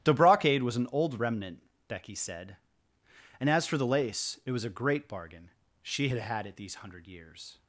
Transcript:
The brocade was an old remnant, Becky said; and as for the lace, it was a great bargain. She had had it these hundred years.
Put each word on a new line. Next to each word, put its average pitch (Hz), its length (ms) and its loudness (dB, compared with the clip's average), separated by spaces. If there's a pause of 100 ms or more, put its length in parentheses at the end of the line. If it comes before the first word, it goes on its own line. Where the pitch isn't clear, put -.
The 156 100 6
brocade 151 500 6
was 120 140 0
an 120 140 0
old 139 300 0
remnant, 104 420 -4 (280)
Becky 101 260 -10
said; 92 400 -10 (840)
and 135 80 2
as 165 180 2
for 160 100 0
the 131 80 2
lace, 127 600 -2
it 127 80 -4
was 117 100 -2
a 117 60 -4
great 139 400 -2
bargain. 85 420 -14 (320)
She 139 260 -2
had 127 120 -2
had 107 260 -4
it 98 140 -14
these 98 200 -12
hundred 87 300 -18
years. 82 600 -18